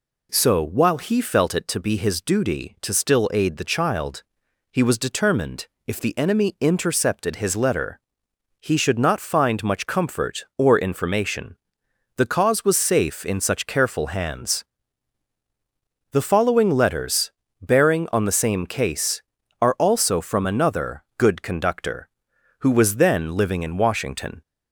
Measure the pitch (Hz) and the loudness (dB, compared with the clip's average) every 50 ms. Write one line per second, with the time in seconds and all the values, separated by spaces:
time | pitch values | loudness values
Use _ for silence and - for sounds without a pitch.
0 | _ _ _ _ _ _ - - - 135 101 82 78 76 90 123 160 180 170 139 | _ _ _ _ _ _ -2 2 2 4 4 2 0 -2 0 2 2 2 2 -2
1 | - - 226 247 233 - - 107 90 85 - 85 - - - 104 87 107 110 101 | -4 -2 -2 -2 -2 2 2 2 2 2 0 -4 -4 -4 -8 -4 -2 -2 -2 0
2 | 98 107 90 85 _ - 185 214 180 104 78 69 - - _ _ - - 98 - | 0 -2 -2 -2 _ 0 0 0 2 0 -2 -4 -6 -12 _ _ -8 -4 -4 -2
3 | - - 143 123 107 - - 107 98 92 78 73 - - - - 170 165 117 82 | 0 2 2 2 2 2 2 2 0 0 -2 -4 -6 -6 -4 -2 0 0 0 -2
4 | 73 71 71 - _ _ _ _ _ _ _ _ _ _ _ 127 123 117 123 113 | -2 -4 -8 -12 _ _ _ _ _ _ _ _ _ _ _ 2 2 2 2 0
5 | - 131 - - 208 214 180 110 78 67 64 - - _ _ _ _ - 113 - | -2 -6 -2 0 0 2 2 0 -2 -4 -8 -12 -14 _ _ _ _ -10 -8 -4
6 | - 110 - - 143 180 208 214 208 196 - _ 131 151 180 175 - 175 156 - | -4 -4 -2 0 0 0 2 2 0 0 -2 _ 0 0 2 2 0 -2 -2 0
7 | - 127 101 _ - 87 82 - 104 98 92 107 123 131 110 82 65 50 - _ | 0 0 -2 _ -6 -8 -4 -4 -4 -4 0 0 0 0 0 -2 -4 -6 -10 _
8 | _ _ _ _ _ _ _ _ _ _ _ _ _ - 160 156 - 147 123 117 | _ _ _ _ _ _ _ _ _ _ _ _ _ -2 -2 2 2 2 2 2
9 | 123 160 208 - - - - 160 139 123 110 104 107 104 98 - - - - 185 | 2 0 0 0 -4 -2 0 2 2 2 0 -2 -2 -2 -2 -2 -4 -4 -2 -2
10 | 175 - - - 69 58 - - - _ _ - 135 135 117 - - 95 87 - | -2 -2 -2 -4 -4 -4 -6 -10 -16 _ _ 2 4 6 6 6 4 -2 -4 -4
11 | - 87 95 107 101 - - - - - 92 _ _ _ _ _ _ _ _ _ | -4 -2 -2 -2 -2 -4 -6 -8 -10 -14 -20 _ _ _ _ _ _ _ _ _
12 | _ _ _ - 127 - - 170 190 220 226 - - 202 180 - - - 185 156 | _ _ _ -2 -2 0 0 0 0 0 0 0 0 0 0 0 0 2 2 2
13 | 92 73 - - - - 95 95 - - 98 - - - - 139 131 120 - - | 2 0 -4 -8 -6 -4 -4 -2 -2 -2 -4 -4 -6 -4 0 0 0 0 0 -6
14 | 76 73 87 98 87 80 67 64 62 - - - - _ _ _ _ _ _ _ | -6 -4 -4 -4 -4 -4 -6 -8 -6 -6 -6 -6 -6 _ _ _ _ _ _ _
15 | _ _ _ _ _ _ _ _ _ _ _ _ _ _ _ _ _ _ _ _ | _ _ _ _ _ _ _ _ _ _ _ _ _ _ _ _ _ _ _ _
16 | _ _ - 135 - - 202 208 233 247 240 233 220 202 147 127 123 95 85 73 | _ _ -2 -2 0 4 2 4 4 4 4 4 4 4 4 4 2 2 2 -2
17 | 64 64 - - - - _ _ _ _ _ _ 95 - 123 135 143 156 160 165 | -4 -2 -2 -2 -4 -4 _ _ _ _ _ _ 0 2 4 6 6 4 2 0
18 | 165 - - 113 107 101 - - - 113 101 92 90 - - - 123 92 73 - | -2 -2 0 0 0 2 0 0 0 0 0 -2 -4 -6 -4 -2 -2 -2 -2 -2
19 | - - - - _ _ _ _ _ _ _ _ 117 123 - - 160 202 226 233 | -4 -4 -4 -6 _ _ _ _ _ _ _ _ 0 0 2 2 2 2 2 2
20 | - - 98 85 - - - 101 95 95 98 120 165 160 113 87 69 62 62 - | 2 0 0 -2 -2 0 -2 0 0 0 0 2 0 0 0 -2 -6 -6 -8 -12
21 | _ _ _ - 123 110 87 - - - 92 82 85 90 85 - - 73 60 60 | _ _ _ 2 2 2 2 0 -6 -6 -6 -2 -2 -2 -2 -4 -8 -8 -8 -8
22 | - _ _ _ _ _ _ _ _ _ _ _ - 135 123 117 113 101 101 117 | -12 _ _ _ _ _ _ _ _ _ _ _ 0 2 4 6 4 4 4 4
23 | 165 185 131 87 80 78 85 95 104 90 95 87 85 80 85 92 110 117 104 - | 4 4 4 0 -2 -2 0 0 0 0 0 -2 -2 -4 -2 0 0 0 0 -2
24 | - 67 67 - - - - 82 _ _ _ _ _ _ | -6 -8 -8 -8 -10 -10 -10 -12 _ _ _ _ _ _